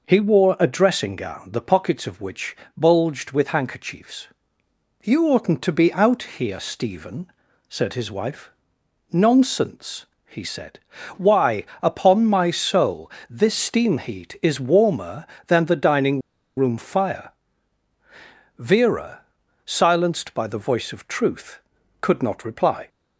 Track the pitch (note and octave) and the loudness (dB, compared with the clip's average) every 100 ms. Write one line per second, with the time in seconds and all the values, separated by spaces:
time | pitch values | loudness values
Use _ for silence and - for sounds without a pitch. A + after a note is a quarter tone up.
0 | - G3 G#3 D3 F#3+ - D#3+ - F#3+ - | 4 2 4 4 4 2 0 2 2 2
1 | G2 F#2+ F#2 D2+ F#2 A2 - F#3 - C#3+ | -6 -8 -10 -10 -8 -8 0 0 0 -4
2 | A#2 F#2 F#2+ F#2+ - - - - D#3+ E3+ | -6 -10 -12 -10 -14 -14 -20 0 4 4
3 | E3 C3+ - C#3 C#3+ D#3 B2+ - - - | 2 -4 -4 -2 0 -2 -4 -8 -14 -16
4 | - - - _ _ _ _ _ _ _ | -16 -18 -18 _ _ _ _ _ _ _
5 | - D4 E4 C4 - D#3 - D3+ E3+ F3 | 0 2 4 2 2 -2 -2 2 2 4
6 | A3 B3 - - A#2 F2+ - - A#2+ F2+ | 2 2 -6 -8 -6 -6 -10 -8 -8 -8
7 | F2 A2+ F#3 _ _ _ _ - A2 B2+ | -12 -12 -14 _ _ _ _ -6 -4 -4
8 | G#2+ G2 A2+ - - _ _ _ _ _ | -8 -6 -8 -10 -20 _ _ _ _ _
9 | _ E3+ A3 B3+ C4 - - - - - | _ 2 4 6 4 0 -4 -6 -14 -14
10 | - _ _ - F2+ - D#2 - _ - | -16 _ _ -12 -10 -12 -14 -20 _ -20
11 | - - F#3 G3+ C#3 G#2 - - E3+ - | -18 0 2 4 2 0 -8 -4 -4 4
12 | F#3+ G3 A3+ G3 F3 - - F#3+ B2+ D#2+ | 4 6 4 2 0 -2 0 2 0 -2
13 | - - - A#2+ A3 - - A3+ A#3 C#3 | -14 -20 -20 0 0 2 -2 0 0 -2
14 | - F#2+ E2+ - E3 C#3 B2 F3+ A3 C3 | -4 -12 -14 -2 -2 -2 2 4 4 0
15 | E2+ A2+ - - - E3+ E3 D#3+ D#3+ C#3+ | -8 -12 -14 -20 0 0 2 2 2 2
16 | C3+ C#3 - _ _ - C3 A#2 - F#3+ | 2 -2 -6 _ _ -2 0 -2 -4 -2
17 | F#3+ - - _ _ _ _ _ _ _ | -2 -6 -14 _ _ _ _ _ _ _
18 | _ - - _ _ - A#2+ G#3 A#3+ C#3 | _ -20 -20 _ _ -16 2 4 4 0
19 | - - _ _ _ _ - - F3 F3 | -8 -18 _ _ _ _ -8 2 4 4
20 | F3 E3 - - A2 A2 G#2 A#2 - G#2+ | 2 -2 -6 -6 -4 -4 -2 -2 -2 -14
21 | - - G#3 - - - _ _ _ _ | -10 -2 -2 -2 -16 -20 _ _ _ _
22 | - E3+ A#2+ F#2+ A2+ - E3+ - - _ | -2 0 -2 -4 -10 0 0 0 -12 _
23 | _ | _